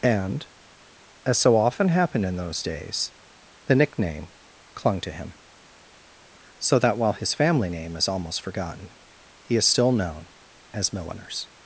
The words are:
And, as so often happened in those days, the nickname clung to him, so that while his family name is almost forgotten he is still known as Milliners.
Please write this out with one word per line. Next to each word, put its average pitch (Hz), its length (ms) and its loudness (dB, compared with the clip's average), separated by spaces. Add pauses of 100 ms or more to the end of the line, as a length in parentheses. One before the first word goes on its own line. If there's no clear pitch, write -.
And, 107 440 2 (760)
as 123 120 4
so 120 180 6
often 120 340 2
happened 165 360 2
in 92 100 -2
those 87 280 -6
days, - 480 -6 (560)
the 139 80 4
nickname 85 540 0 (440)
clung 101 280 0
to 92 100 -8
him, 78 260 -12 (1200)
so - 220 2
that 113 180 2
while 110 160 2
his - 220 -4
family 143 340 2
name 82 260 -8
is 80 120 -2
almost 90 340 -6
forgotten 90 520 -8 (500)
he 120 140 0
is 107 100 2
still 123 240 4
known 85 380 -2 (440)
as 104 200 -4
Milliners. 92 580 -10 (140)